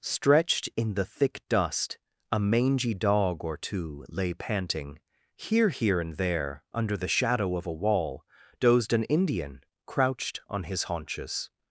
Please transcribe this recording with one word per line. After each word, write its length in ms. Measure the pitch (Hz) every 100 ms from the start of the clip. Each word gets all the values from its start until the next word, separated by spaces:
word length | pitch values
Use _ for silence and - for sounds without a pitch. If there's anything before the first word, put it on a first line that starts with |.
Stretched 640 | - - 139 147 170 - -
in 200 | - 110
the 100 | 98
thick 360 | 98 - 135 - _
dust 520 | 110 82 - - - _ _ _
a 80 | 110
mangy 560 | 101 117 131 135 123
dog 480 | 98 104 104 95 82
or 120 | 82
two 480 | 78 - 98 82 71 65
lay 240 | 82 92
panting; 640 | 87 - 104 90 80 71 71 _ _ _
here 340 | _ - 226 220
here 300 | - 110 90
and 180 | 82 78
there 460 | 92 85 71 69 _
under 240 | 117 110 104
the 100 | 92
shadow 480 | - 120 120 95
of 120 | 90 87
a 60 |
wall 500 | 80 104 101 78 67 _ _ - _
dozed 340 | 123 120 110
an 100 | 113
Indian, 580 | 113 156 185 101 71 67 _ _
crouched 560 | - - 131 131 - - _
on 140 | 101
his 200 | 90 95
haunches. 680 | - 85 76 - 67 - - _ _